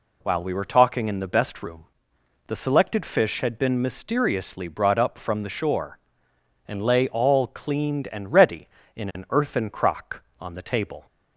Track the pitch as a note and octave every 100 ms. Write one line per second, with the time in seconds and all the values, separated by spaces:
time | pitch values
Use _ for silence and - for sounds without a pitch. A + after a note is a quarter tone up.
0 | _ _ G2 F2 F#2 F2+ G2 B2+ B2 -
1 | A2 G2+ F#2+ A2 B2+ - F2+ E2 D#2+ _
2 | _ _ _ _ - G#2+ C3 C#3+ F#3+ A3
3 | - - A2 - B2 A2+ C3 B2+ B2+ -
4 | - A#3 A3+ G2 - - F2 E2 G2+ G2+
5 | B2 - - G#2+ G2+ - D#3 A2 D2 -
6 | _ _ _ _ _ _ - G2+ A2 B2
7 | B2+ A2+ C3 C#3 B2 - - C#3+ D3 D3
8 | C3 G#2 G2 E3 E3+ D#2+ F2 _ _ -
9 | G2+ F#2 F#2 C3+ D3 C3 A2 - G2 D#2
10 | - - _ _ F2+ F2 - A#2+ F#2 D2+
11 | _ _ _